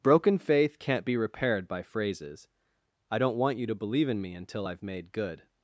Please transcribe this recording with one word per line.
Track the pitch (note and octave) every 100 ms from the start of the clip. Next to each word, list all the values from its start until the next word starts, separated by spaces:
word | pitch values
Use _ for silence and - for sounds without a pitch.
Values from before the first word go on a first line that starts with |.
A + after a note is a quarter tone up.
Broken | C3 D#3+ G3+ G3
faith | - D3 D3 _
can't | - B2+
be | -
repaired | B2 A2 - C3 G#2 F2+
by | F#2
phrases. | - A2+ G#2 F2+ D2 D2+ - _ _ _ _ _ _
I | A2
don't | C3
want | A#2 C3+ B2
you | A#2
to |
believe | G#2 G#2 C3 D3
in | G#2+
me | F#2+
until | F2+ F#2+ A2+
I've | G2 F2+
made | G2+ F#2 F2
good. | A2 G2+ D#2 _ _